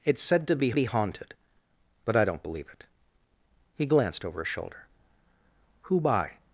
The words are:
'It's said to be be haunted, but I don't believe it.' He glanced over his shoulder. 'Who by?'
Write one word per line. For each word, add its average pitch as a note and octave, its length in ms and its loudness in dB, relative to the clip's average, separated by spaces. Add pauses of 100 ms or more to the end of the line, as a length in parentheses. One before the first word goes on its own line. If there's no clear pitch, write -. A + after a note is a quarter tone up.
'It's C#3+ 180 2
said E3 260 2
to E3+ 80 2
be C#3 160 2
be C3 160 2
haunted, G#2+ 500 -4 (680)
but A2+ 100 0
I A2 100 6
don't E2+ 180 -4
believe D#2+ 300 -8
it.' - 120 -20 (880)
He D3+ 100 -2
glanced C3+ 400 2
over E2 160 -6
his D#2+ 80 -4
shoulder. - 380 -10 (960)
'Who F3+ 180 2
by?' A2 360 0 (160)